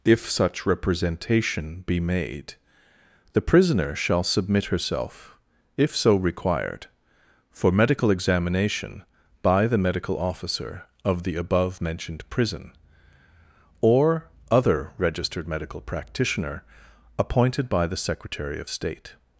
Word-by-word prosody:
If 115 0 +4
such - - 0
representation 90 -1 -1
be 90 -1 -1
made, 85 -5 -4 0.8
the - - +3
prisoner 160 - +4
shall 85 0 +1
submit 100 +2 +2
herself, - - -4 0.4
if 145 +2 +2
so 110 -3 +6
required, 90 -3 -2 0.6
for 95 - +2
medical 115 +4 +4
examination 95 +1 0 0.4
by 95 +4 +5
the 115 -1 +2
medical 90 -2 -1
officer 90 +1 -4 0.2
of 95 -3 +1
the 90 -2 -4
above 90 +1 0
mentioned 80 -1 -7
prison, 120 -5 -2 1.1
or 155 - +4 0.2
other - - +3
registered 85 -3 -2
medical 80 -2 -7
practitioner - - -4 0.5
appointed 125 +2 +1
by 85 -1 +2
the 80 - -4
Secretary 75 0 -5
of - - -10
State. - - -7
90 Hz, 110 wpm, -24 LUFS, 85-115 Hz, 1.1 s, so